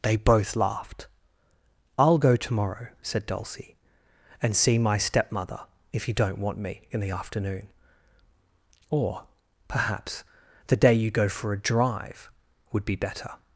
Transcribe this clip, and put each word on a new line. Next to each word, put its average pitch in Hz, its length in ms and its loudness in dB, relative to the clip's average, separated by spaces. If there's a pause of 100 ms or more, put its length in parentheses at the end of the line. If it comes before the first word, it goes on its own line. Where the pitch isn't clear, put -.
They 110 140 2
both 110 420 4
laughed. - 520 -4 (880)
'I'll 160 200 6
go 135 180 6
tomorrow,' 107 520 -2 (140)
said 107 240 -4
Dulcie, - 500 -10 (680)
'and 107 140 0
see 120 220 4
my 110 200 2
stepmother, - 640 -2 (300)
if - 160 -4
you 117 60 -4
don't 98 260 0
want 101 180 -4
me 98 340 -8
in 113 100 -4
the 98 100 -4
afternoon. 95 600 -6 (1200)
Or, 135 320 -2 (440)
perhaps, - 560 -6 (440)
the 123 100 4
day 123 160 8
you 113 160 2
go 104 200 2
for 104 240 -4
a 101 60 -4
drive 117 720 -2 (420)
would 104 140 -2
be 98 100 -2
better.' - 420 -8 (180)